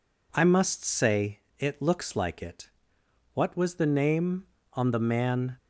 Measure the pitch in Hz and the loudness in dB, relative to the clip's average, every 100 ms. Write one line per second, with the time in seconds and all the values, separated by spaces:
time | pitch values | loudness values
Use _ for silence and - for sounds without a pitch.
0 | _ _ _ - 175 185 190 - - - | _ _ _ 2 4 4 2 -4 -6 0
1 | 117 104 104 104 _ _ 143 - 143 175 | 2 2 -2 -6 _ _ -6 -2 -2 0
2 | - 107 87 - 85 - - _ _ _ | -2 -4 -4 -4 -14 -14 -20 _ _ _
3 | _ _ _ - 185 175 180 - 151 143 | _ _ _ -4 -4 -2 -4 0 0 2
4 | 147 160 180 185 - _ _ - 123 117 | 2 0 -2 -4 -10 _ _ -2 0 2
5 | 117 117 123 123 127 127 | 0 0 0 -2 -4 -6